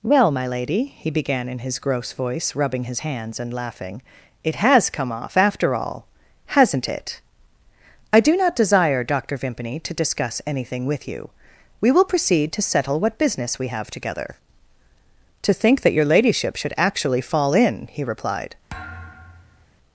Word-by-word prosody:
"Well, 245 - +5
my 130 -2 -3
lady," 145 - -3
he 160 - -5
began 140 -5 -2
in 125 0 -7
his 130 +1 -4
gross 130 -2 -3
voice, 130 +5 -3
rubbing 135 -3 -2
his 125 -1 -5
hands 115 -8 -6
and 120 0 -7
laughing, 115 -3 -8 0.4
"it 160 -1 -1
has 250 0 +6
come 135 -5 -4
off, 115 +8 -9
after 200 +2 +3
all; - - -7 0.4
hasn't 240 - +4
it?" - - -7 0.9
"I 220 - +10
do 310 +7 +4
not 365 -2 +1
desire, 180 - +4
Doctor 140 +2 -3
Vimpany, 120 0 -6
to 170 - -7
discuss 135 -7 -2
anything 130 -3 -5
with 145 -2 -4
you. - - -10 0.5
We 235 +4 +5
will 370 +6 +6
proceed 175 - +1
to 210 - -3
settle 140 -5 +1
what 220 +7 -1
business 130 - -1
we 130 - -3
have 110 -3 -7
together." - - -8 1.0
"To 200 - +3
think 230 +7 +3
that - - +4
your 155 -1 +3
ladyship 215 - +3
should 145 - -4
actually 150 -8 +1
fall 145 +1 0
in!" 230 +2 +3
he 145 - -6
replied. 110 -4 -6
145 Hz, 160 wpm, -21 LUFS, 125-200 Hz, 1.0 s, I